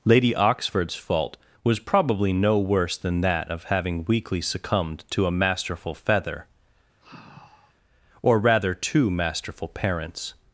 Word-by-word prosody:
Lady 120 +1 +6
Oxford's - - +1
fault - - -3 0.3
was 115 -2 +2
probably 110 - +2
no 105 +3 +3
worse 95 -3 +1
than 90 -1 -2
that 90 -3 0
of 85 0 -8
having 90 -3 -2
weakly 105 -4 -1
succumbed 80 -1 -2
to 100 - +1
a - - 0
masterful 95 +1 -1
feather, - - -1 1.7
or 115 -3 +5
rather 110 -5 +4
two 125 - +2
masterful 85 -3 -3
parents. - - -5
95 Hz, 125 wpm, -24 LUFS, 90-110 Hz, 1.7 s, Lady